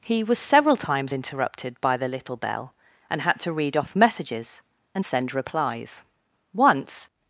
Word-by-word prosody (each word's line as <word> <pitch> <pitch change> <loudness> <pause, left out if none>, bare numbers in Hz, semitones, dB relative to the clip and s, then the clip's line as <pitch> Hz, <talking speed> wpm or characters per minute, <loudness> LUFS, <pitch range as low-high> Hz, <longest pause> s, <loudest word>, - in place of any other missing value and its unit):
He 230 -1 0
was 240 +1 +1
several 290 -1 +6
times 140 -6 -2
interrupted 130 -2 -5
by 130 -1 +2
the 130 0 -4
little 130 -1 -8
bell, - - -6 0.4
and - - -2
had - - +1
to 170 - -2
read 150 -1 -2
off 150 +5 -2
messages, 170 - +1 0.3
and 195 0 -1
send 130 -7 -2
replies. 135 -3 -4 0.5
Once - - +3
140 Hz, 155 wpm, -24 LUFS, 130-195 Hz, 0.5 s, several